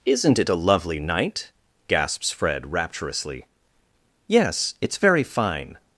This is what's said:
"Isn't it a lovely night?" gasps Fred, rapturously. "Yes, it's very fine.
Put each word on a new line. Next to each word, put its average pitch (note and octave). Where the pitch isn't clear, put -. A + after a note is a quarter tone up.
"Isn't B2+
it G2+
a F#2+
lovely E2+
night?" E2
gasps -
Fred, C#2+
rapturously. D2+
"Yes, G3
it's -
very F3
fine. E2